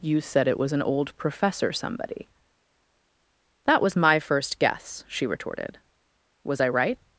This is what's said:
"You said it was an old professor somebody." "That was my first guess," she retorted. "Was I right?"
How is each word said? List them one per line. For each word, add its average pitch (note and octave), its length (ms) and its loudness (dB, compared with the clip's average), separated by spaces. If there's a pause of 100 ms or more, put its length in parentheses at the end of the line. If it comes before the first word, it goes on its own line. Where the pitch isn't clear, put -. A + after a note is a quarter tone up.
"You D#3 180 0
said C#3 280 2
it - 120 0
was C#3 140 -2
an C#3+ 80 0
old C#3 360 -2
professor D#3 540 -2
somebody." - 580 -8 (1400)
"That D4+ 160 4
was F#3+ 140 2
my D#3 240 6
first - 400 -2
guess," - 480 -2
she - 200 -4
retorted. G1+ 500 -6 (680)
"Was C#3 180 -2
I B2+ 80 4
right?" B2+ 300 0 (200)